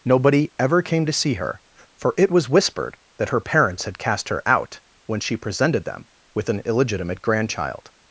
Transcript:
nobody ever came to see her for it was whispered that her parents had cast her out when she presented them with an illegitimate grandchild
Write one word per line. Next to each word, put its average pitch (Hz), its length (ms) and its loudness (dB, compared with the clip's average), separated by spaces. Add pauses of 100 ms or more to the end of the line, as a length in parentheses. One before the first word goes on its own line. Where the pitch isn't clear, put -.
nobody 139 540 4
ever 147 240 2
came 165 240 0
to 156 140 -4
see 143 140 -2
her 90 260 -6 (340)
for - 220 -2
it 185 160 4
was 170 180 2
whispered 123 500 0 (200)
that 107 120 0
her 120 100 0
parents 107 440 0
had 101 140 -8
cast - 300 -4
her 85 180 -4
out - 340 0 (260)
when 107 140 -4
she - 180 -4
presented 123 480 -2
them - 220 -10 (280)
with 107 160 -2
an 101 160 -2
illegitimate 107 560 -2
grandchild 107 680 -4 (200)